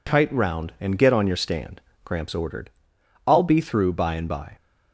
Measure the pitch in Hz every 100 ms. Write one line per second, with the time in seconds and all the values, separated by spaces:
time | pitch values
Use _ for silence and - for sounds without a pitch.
0 | - 147 151 127 95 82 82 - 98 98
1 | 131 120 101 90 - 82 - - _ _
2 | - 87 78 85 82 57 - _ _ _
3 | _ _ - 156 175 156 - 110 92 87
4 | 85 82 82 73 - - _ _ _